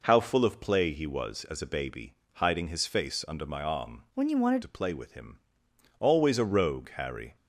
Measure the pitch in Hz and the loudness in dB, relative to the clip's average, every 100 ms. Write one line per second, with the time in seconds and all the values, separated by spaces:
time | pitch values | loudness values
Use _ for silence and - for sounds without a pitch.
0 | - 117 - 131 117 - - 98 87 73 | 8 6 6 4 4 0 0 2 2 -2
1 | 76 67 55 53 - 78 71 76 69 62 | -6 -4 -6 -8 -10 -10 -4 -4 -4 -8
2 | 57 _ _ - 87 85 87 82 - 107 | -16 _ _ -2 0 0 -4 -4 -2 -2
3 | 69 - - 78 73 71 76 76 57 58 | -4 -8 -8 -8 -6 -6 -4 -4 -6 -14
4 | _ - 285 285 240 254 - - 185 73 | _ -4 0 2 2 0 -4 -4 -4 -4
5 | 60 - 55 55 _ _ _ _ _ _ | -10 -14 -16 -20 _ _ _ _ _ _
6 | 127 160 151 120 110 101 85 65 62 - | 4 6 4 4 4 4 2 0 -8 -8
7 | 64 58 57 _ | -8 -8 -12 _